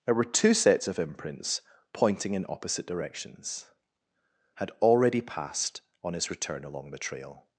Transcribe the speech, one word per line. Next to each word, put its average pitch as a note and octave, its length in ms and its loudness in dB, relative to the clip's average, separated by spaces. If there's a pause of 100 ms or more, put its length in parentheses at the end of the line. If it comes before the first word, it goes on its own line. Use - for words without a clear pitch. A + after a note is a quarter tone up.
There A#2+ 100 4
were A#2 80 2
two G#3+ 300 4
sets G2+ 340 6
of F#2+ 120 -4
imprints D2+ 640 -6 (320)
pointing G2+ 400 2
in F#2+ 140 -2
opposite - 380 -6
directions. - 840 -10 (840)
Had F#2+ 160 -8 (100)
already A#2+ 400 6
passed - 600 -8 (220)
on F2 100 -4
his E2+ 160 -4
return D2 340 -6
along C#2+ 280 -10
the C#2 60 -12
trail. C2+ 480 -12 (120)